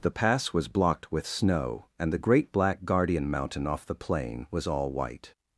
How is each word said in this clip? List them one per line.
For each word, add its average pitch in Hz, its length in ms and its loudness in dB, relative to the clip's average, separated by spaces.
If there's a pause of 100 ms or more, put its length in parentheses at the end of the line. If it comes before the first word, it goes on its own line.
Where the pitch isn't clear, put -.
The 87 100 2
pass 117 400 2
was 85 160 0
blocked 87 440 2
with 78 160 -4
snow, 73 640 0 (120)
and 82 140 0
the 87 40 -2
great 120 360 2
black 95 320 0
guardian 90 440 2
mountain 71 380 -4
off 76 180 -4
the - 100 -6
plain 62 540 -6
was 85 160 -4
all 69 280 -2
white. 65 400 -8 (240)